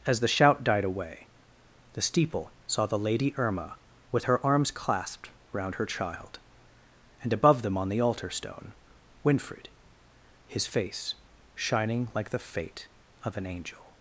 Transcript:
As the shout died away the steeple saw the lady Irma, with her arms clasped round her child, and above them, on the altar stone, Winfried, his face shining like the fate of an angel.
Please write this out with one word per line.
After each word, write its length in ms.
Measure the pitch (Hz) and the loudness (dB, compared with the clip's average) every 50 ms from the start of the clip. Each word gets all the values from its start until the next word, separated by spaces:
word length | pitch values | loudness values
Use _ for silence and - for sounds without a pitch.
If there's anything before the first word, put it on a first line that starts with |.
| - | 0
As 140 | - 127 110 | 0 0 2
the 80 | 117 | 2
shout 360 | 113 - - 147 143 139 - 127 | 2 6 8 8 8 8 6 2
died 200 | 123 107 104 98 | 2 2 2 2
away 440 | 95 92 95 87 80 - - - - - - - - - - - - - - - - - | 0 -2 -4 -6 -8 -12 -16 -18 -20 -20 -20 -20 -20 -20 -20 -20 -20 -20 -20 -20 -14 -6
the 80 | 110 | -4
steeple 500 | - - - 175 160 156 - 87 78 - - - - | -4 0 2 2 2 2 -2 -6 -6 -8 -16 -20 -6
saw 180 | - - - 107 | -4 0 0 0
the 120 | 104 113 | 0 0
lady 380 | 104 104 110 110 113 131 139 - | 0 0 0 0 0 0 -2 0
Irma, 400 | - 127 110 98 87 78 - - - - - - - - - | 0 0 0 0 -2 -6 -10 -14 -18 -20 -20 -20 -20 -8 -2
with 120 | - 117 - | -2 0 4
her 220 | - 123 - - | 4 2 4 4
arms 260 | 139 143 143 143 - | 4 4 4 4 2
clasped 600 | - - - - 107 92 92 - - - - - - - - - | -2 -4 0 0 0 0 -2 -8 -12 -14 -18 -20 -20 -20 -16 -8
round 220 | - 101 95 95 92 | -6 -4 -4 -4 -2
her 100 | - 110 | -4 -4
child, 540 | 98 - - 98 87 82 - - - - - - - - - - - - - - - - - - - - - | -4 -2 -4 -4 -6 -6 -10 -14 -16 -18 -20 -20 -20 -20 -20 -20 -20 -20 -20 -20 -20 -20 -20 -20 -20 -20 -6
and 100 | - 120 | -2 -2
above 300 | 110 104 - 147 151 127 | 2 6 8 8 6 6
them, 140 | 110 104 98 | 2 -2 0
on 120 | 95 95 95 | 0 0 0
the 120 | 101 117 | 0 2
altar 280 | 120 120 110 - - 87 | 2 2 0 0 -6 -8
stone, 460 | - - - - - - - - - - - - - - - - - - - | -8 -8 -8 -10 -12 -12 -16 -18 -20 -20 -20 -20 -20 -20 -20 -20 -20 0 2
Winfried, 440 | 147 143 123 - - - - - - - - - - - - - - - - - - - - - | 2 2 2 0 -6 -14 -14 -16 -20 -20 -20 -20 -20 -20 -20 -20 -20 -20 -20 -20 -20 -20 -20 -20
his 200 | - - 110 - | -6 -4 -4 -4
face 500 | - - 123 95 87 - - - - - - - - - - - - - | 0 -2 -2 -2 -2 -8 -8 -8 -8 -10 -10 -16 -20 -20 -20 -20 -20 -10
shining 540 | - - - - 110 107 110 113 120 123 110 - | -8 -4 0 0 0 0 0 0 -2 -4 -2 -4
like 160 | 113 104 - | -4 -4 -4
the 80 | - 123 | -6 -8
fate 500 | - - - 87 80 - - - - - - - - _ - - - | -8 -6 -8 -8 -8 -6 -12 -16 -18 -18 -20 -20 -20 _ -20 -8 -8
of 140 | 113 98 | -6 -6
an 100 | 101 95 | -6 -6
angel. 460 | 92 90 87 82 - - - - - - - | -6 -8 -8 -10 -12 -14 -16 -20 -20 -20 -20